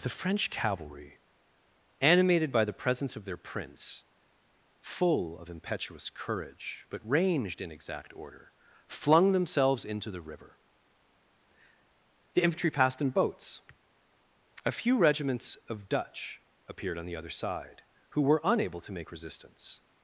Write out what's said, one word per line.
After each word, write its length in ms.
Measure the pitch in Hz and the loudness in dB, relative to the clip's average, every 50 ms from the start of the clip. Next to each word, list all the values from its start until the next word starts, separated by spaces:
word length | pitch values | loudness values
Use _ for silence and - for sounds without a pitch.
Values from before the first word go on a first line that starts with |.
The 80 | - 120 | -4 -6
French 400 | - - - 180 196 208 - - | -6 -4 -2 -2 0 0 -2 -4
cavalry, 680 | - - - 107 98 80 78 73 73 71 71 71 - _ _ _ _ _ _ _ _ _ _ _ _ _ _ _ _ _ | -2 -2 0 0 0 -2 -6 -12 -12 -14 -16 -16 -20 _ _ _ _ _ _ _ _ _ _ _ _ _ _ _ _ _
animated 520 | 135 147 175 180 185 185 180 165 160 147 | 4 6 6 6 6 6 6 4 4 4
by 140 | 123 113 107 | 4 4 2
the 80 | 101 98 | 2 0
presence 420 | - - 123 127 - 143 131 - | -2 0 0 0 2 -2 -4 -4
of 100 | 113 98 | -6 -6
their 120 | 98 90 | -6 -8
prince, 680 | - - - - 107 82 67 69 - - - - - - _ _ _ _ _ _ _ _ _ _ _ _ _ _ _ | -8 -8 -8 -6 -6 -6 -6 -10 -10 -8 -8 -8 -10 -12 _ _ _ _ _ _ _ _ _ _ _ _ _ _ _
full 580 | - - - - 180 175 160 113 90 82 82 | -16 -14 -2 0 2 4 4 2 0 -4 -6
of 100 | 87 87 | -10 -10
impetuous 640 | 87 85 82 - - 110 95 - - 80 76 - - | -12 -12 -12 -6 -6 -4 -4 -4 -10 -10 -10 -12 -12
courage, 800 | _ - - - 110 98 80 71 67 _ - - - - - _ | _ -8 -4 -4 -4 -4 -4 -8 -12 _ -12 -12 -12 -14 -10 _
but 180 | - 90 - | -10 -8 -2
ranged 540 | 110 131 160 185 190 175 143 110 92 - - | 2 2 2 4 4 2 0 0 -2 -4 -6
in 100 | 98 85 | -8 -10
exact 440 | 78 76 - - 80 73 - - - | -8 -12 -8 -8 -8 -8 -10 -14 -14
order, 400 | - 78 71 67 65 - - _ _ _ - - - _ | -12 -12 -12 -14 -18 -20 -20 _ _ _ -20 -20 -20 _
flung 460 | _ - - - 147 156 165 185 196 190 | _ -14 -2 4 6 8 8 8 6 6
themselves 500 | 185 180 - - 147 135 135 135 117 - | 4 2 2 2 4 4 4 2 0 -2
into 260 | 104 107 104 - 113 | -6 -6 -6 -6 -6
the 120 | 92 90 | -8 -8
river: 360 | 80 78 76 - - - _ _ _ _ _ _ _ _ _ _ _ _ _ _ _ _ _ _ _ _ _ _ - _ _ _ _ _ _ _ _ _ _ _ _ _ | -8 -10 -12 -14 -16 -20 _ _ _ _ _ _ _ _ _ _ _ _ _ _ _ _ _ _ _ _ _ _ -20 _ _ _ _ _ _ _ _ _ _ _ _ _
the 100 | _ 180 | _ 4
infantry 280 | 165 170 160 - - 160 | 4 4 2 2 -2 0
passed 320 | - 147 135 131 - - | 4 4 4 4 4 0
in 80 | 151 135 | -2 2
boats: 500 | 131 196 160 98 - - - - - - _ - - _ _ _ _ _ _ _ _ _ _ _ _ _ _ _ _ - _ | 4 2 2 2 0 -6 -12 -12 -12 -12 _ -20 -20 _ _ _ _ _ _ _ _ _ _ _ _ _ _ _ _ -4 _
a 80 | - | -2
few 240 | - - - 233 254 | -2 0 2 2 4
regiments 600 | 247 180 151 143 - 143 135 127 117 - - - - _ | 6 6 4 4 4 0 -2 -2 -2 -4 -8 -10 -10 _
of 220 | - 117 104 98 - | -10 -10 -10 -4 -2
Dutch 540 | 147 131 - - - - - - - - _ _ _ _ _ | -2 -2 -2 -4 -10 -12 -12 -12 -14 -18 _ _ _ _ _
appeared 320 | - - - 101 92 85 | -16 -12 -6 -6 -4 -4
on 60 | 85 85 | -4 -6
the 120 | 87 85 | -6 -8
other 200 | 80 80 80 - | -8 -8 -8 -6
side, 460 | - - 101 90 82 71 - - - _ _ _ _ _ _ | -4 -4 -4 -4 -4 -6 -10 -18 -20 _ _ _ _ _ _
who 100 | - 156 | -2 2
were 180 | 143 139 151 151 | 4 4 4 4
unable 380 | - 175 226 208 120 90 85 85 | 4 2 2 2 2 -2 -4 -8
to 140 | - - 101 | -10 -8 -8
make 180 | 87 80 - | -8 -8 -8
resistance. 720 | 85 76 85 80 - - - - _ - - - - - _ _ _ _ | -10 -12 -10 -10 -12 -12 -16 -18 _ -12 -12 -12 -12 -14 _ _ _ _